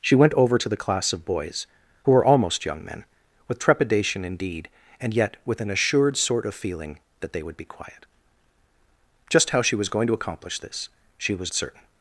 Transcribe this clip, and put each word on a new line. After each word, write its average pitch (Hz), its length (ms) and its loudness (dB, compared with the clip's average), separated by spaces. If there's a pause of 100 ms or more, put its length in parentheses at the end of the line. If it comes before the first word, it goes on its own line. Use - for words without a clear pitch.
She - 140 4
went 147 180 8
over 123 240 4
to - 100 -2
the 107 80 -2
class - 380 -2
of 85 100 -8
boys, 80 440 -6 (360)
who 139 80 4
were 127 140 6
almost 123 400 4
young 76 180 -6
men, - 220 -14 (420)
with 123 120 -4
trepidation 104 680 2
indeed, 90 420 -8 (320)
and 120 140 -4
yet 107 320 0
with 117 160 -4
an 104 100 -4
assured 139 460 2
sort 117 280 0
of 104 80 -4
feeling 80 440 -8 (240)
that 80 120 -10
they 80 100 -6
would 80 140 -12
be 80 80 -14
quiet. - 400 -18 (1200)
Just - 220 4
how 127 100 2
she - 140 0
was 101 140 -2
going 113 180 0
to 117 60 2
accomplish - 460 -8
this - 300 -12 (280)
she - 160 -4
was 90 200 -6
certain. - 300 -6 (180)